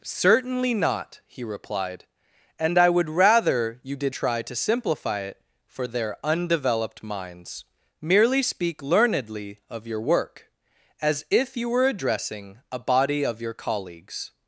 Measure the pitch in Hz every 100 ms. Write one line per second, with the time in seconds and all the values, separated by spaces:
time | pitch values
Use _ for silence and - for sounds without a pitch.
0 | - - 180 240 247 254 254 220 151 107
1 | - - _ - 113 104 - 101 92 92
2 | - _ _ _ _ - 160 175 175 175
3 | 160 160 190 233 175 127 113 120 131 139
4 | 139 - 131 117 113 127 - 240 185 151
5 | 117 104 98 - _ _ _ - 127 120
6 | 110 - 151 165 175 165 131 113 110 -
7 | 107 101 92 87 87 - - _ _ _
8 | 156 190 233 269 254 - 170 156 139 185
9 | 233 170 107 107 101 101 _ 117 113 110
10 | 117 160 90 - _ _ _ _ _ _
11 | 156 143 - 214 262 233 233 240 262 202
12 | 135 110 - 107 98 101 _ 127 117 127
13 | 139 147 135 113 117 113 - 107 92 85
14 | - - - _